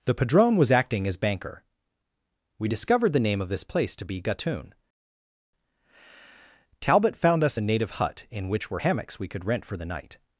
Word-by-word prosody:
The 125 - +1
padrone 205 - +4
was 145 -5 +5
acting 125 -5 +2
as 95 -2 -1
banker! 100 0 -4 0.9
We 110 - -3
discovered 220 - +3
the 145 - +3
name 105 -4 0
of 95 -2 -6
this 100 - -1
place - - -1
to - - -9
be 95 - -7
Gatun. - - -5 2.1
Talbot 210 +3 +3
found 170 -2 +3
us 140 -6 +4
a - - -2
native 110 -1 -1
hut - - -5
in 100 -3 -8
which 110 +3 -4
were - - -5
hammocks - - -2
we - - -8
could 90 - -10
rent 120 +2 -2
for 100 - -9
the 85 - -10
night. 85 -5 -11
110 Hz, 185 wpm, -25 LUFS, 100-150 Hz, 2.1 s, was